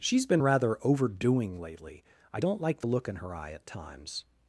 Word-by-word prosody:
She's 255 +1 +3
been 175 - +4
rather 135 -5 +3
overdoing 120 -6 +1
lately. 80 0 -15 0.3
I - - -7
don't 185 +3 -1
like 160 -1 -2
the 120 - -4
look 125 +2 -1
in 105 - -6
her 90 +1 -11
eye 75 -2 -10
at 80 - -16
times. - - -11
125 Hz, 200 wpm, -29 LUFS, 90-145 Hz, 0.3 s, been